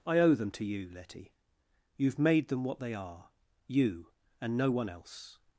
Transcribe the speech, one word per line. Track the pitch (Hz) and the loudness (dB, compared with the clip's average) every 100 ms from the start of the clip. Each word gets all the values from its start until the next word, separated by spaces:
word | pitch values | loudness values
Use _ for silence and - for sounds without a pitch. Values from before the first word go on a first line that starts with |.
I | - 170 | 2 4
owe | 170 | 6
them | 131 104 | 4 0
to | - | -4
you, | 104 101 92 | -6 -6 -8
Letty; | 87 90 87 - _ _ _ _ _ _ | -14 -16 -18 -18 _ _ _ _ _ _
you've | - 135 135 | -2 -2 2
made | 156 160 143 | 4 4 2
them | 131 | -4
what | 127 135 | -4 -6
they | 123 | -8
are; | 107 92 85 - _ _ _ - | -6 -8 -12 -20 _ _ _ -2
you, | 131 123 85 85 _ _ _ | 2 2 0 -14 _ _ _
and | 117 120 | -4 0
no | 135 | 2
one | 123 110 | 0 -4
else." | 87 - - - - _ | -8 -16 -18 -20 -20 _